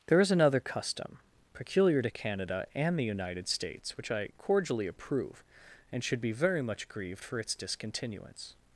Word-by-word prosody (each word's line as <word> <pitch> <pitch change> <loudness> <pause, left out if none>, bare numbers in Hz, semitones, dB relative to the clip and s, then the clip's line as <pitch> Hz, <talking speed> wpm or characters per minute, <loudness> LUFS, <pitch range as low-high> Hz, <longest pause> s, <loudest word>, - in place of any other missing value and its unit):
There 165 +2 +8
is 200 +1 +7
another 150 -7 +7
custom, - - -5 0.3
peculiar 180 -8 +4
to 120 - 0
Canada 95 -3 -4
and 160 +4 +2
the 130 - +1
United 90 -4 -4
States, - - -2
which - - -8
I - - -2
cordially 160 - +1
approve, - - -5 0.5
and 125 -1 -4
should 130 -2 0
be 115 - 0
very 170 +8 +2
much 110 -5 -5
grieved 95 -2 -8
for 125 - -5
its 110 - -1
discontinuance. 110 +2 -7
120 Hz, 165 wpm, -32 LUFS, 100-160 Hz, 0.5 s, There